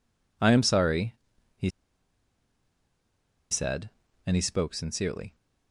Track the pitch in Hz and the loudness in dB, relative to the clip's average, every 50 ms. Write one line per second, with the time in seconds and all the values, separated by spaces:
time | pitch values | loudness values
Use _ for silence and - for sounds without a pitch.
0 | _ _ _ _ _ _ _ _ 104 107 117 123 123 - 113 98 90 82 80 82 | _ _ _ _ _ _ _ _ 4 6 6 6 4 4 2 4 4 2 2 0
1 | 101 117 - _ _ _ _ _ _ _ _ _ - 95 - _ _ _ _ _ | -2 -4 -8 _ _ _ _ _ _ _ _ _ -6 -6 -6 _ _ _ _ _
2 | _ _ _ _ _ _ _ _ _ _ _ _ _ _ _ _ _ _ _ _ | _ _ _ _ _ _ _ _ _ _ _ _ _ _ _ _ _ _ _ _
3 | _ _ _ _ _ _ _ _ _ _ - - - 64 67 73 - 107 _ _ | _ _ _ _ _ _ _ _ _ _ -6 -6 -4 -4 -4 -6 -8 -14 _ _
4 | _ _ _ _ _ 95 90 90 87 - - 95 85 78 - - 85 80 - - | _ _ _ _ _ -2 0 0 0 -2 -2 -4 -4 -4 -6 -8 -8 -8 -6 -4
5 | 98 85 - - 98 104 _ _ _ _ _ _ _ _ | -4 -4 -6 -8 -12 -14 _ _ _ _ _ _ _ _